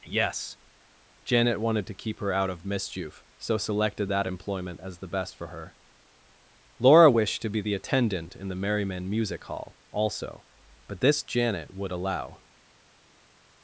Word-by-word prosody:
"Yes. - - -1 0.7
Janet 120 -2 +3
wanted 110 -3 0
to - - -8
keep 110 +3 -7
her 100 -1 -2
out 95 0 +1
of 90 -1 -9
mischief, 100 0 -5
so 110 - -1
selected 105 -1 -1
that 100 0 0
employment 90 -1 -6
as 95 -2 -11
the 95 - -11
best 95 -2 -4
for - - -10
her. - - -13 1.0
Laura 150 +4 +10
wished 115 -4 +2
to 110 - -3
be 105 0 -2
the 105 0 -2
attendant 100 -6 -1
in 95 0 -9
the 95 - -5
Merryman 95 -2 -2
Music 110 0 -2
Hall, - - -10
also, 105 0 -3 0.4
but 100 -3 -10
this 145 +6 +4
Janet 115 - -1
would 95 -1 -6
allow." 90 +2 -5
100 Hz, 155 wpm, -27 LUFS, 95-110 Hz, 1.0 s, Laura